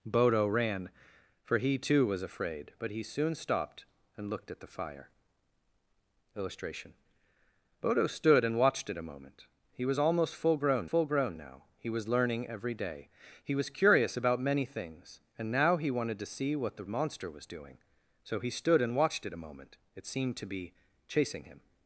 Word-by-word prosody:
Bodo 115 -1 +5
ran; 105 -4 0 0.5
for - - +2
he, 135 +1 +1
too, 140 0 +4
was 95 -2 -2
afraid. 80 -5 -6
But 115 -2 -5
he 110 +1 -5
soon 150 +9 -1
stopped - - -3 0.3
and 105 -1 -7
looked 105 -1 -7
at - - -11
the - - -17
fire. 70 -7 -9 1.2
Illustration: - - -8 0.9
"Bodo - - +3
stood 155 -6 +6
and 115 0 0
watched 135 -2 +3
it 100 - -4
a 85 -1 -8
moment" 70 -3 -16 0.3
He 125 - -5
was 135 +2 +1
almost 165 +2 +3
full 165 -1 +3
grown 140 -4 +1
full 165 -1 +2
grown 140 - 0
now. 65 -4 -16
He 115 - -7
was 115 -1 -4
learning 120 0 +1
every 115 +1 -5
day. 75 -10 -7 0.3
He 140 - -2
was 140 0 0
curious 195 +7 +5
about 125 0 +2
many 140 +1 +1
things, 85 - -11 0.2
and 110 0 -5
now 150 +7 +5
he 155 -3 -1
wanted 115 -4 -2
to 105 - -7
see 140 +7 -2
what 135 - -4
the 100 - -8
monster 145 +9 -3
was - - -15
doing. 70 -4 -14 0.5
So - - -4
he 125 - -3
stood 160 +4 +4
and 120 0 -1
watched 155 +2 +2
it - - -6
a 85 -1 -10
moment. 70 -3 -16 0.2
It - - -15
seemed 130 -2 -3
to - - -7
be 95 -3 -8 0.3
chasing - - 0
him. - - -20
120 Hz, 185 wpm, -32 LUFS, 100-140 Hz, 1.2 s, stood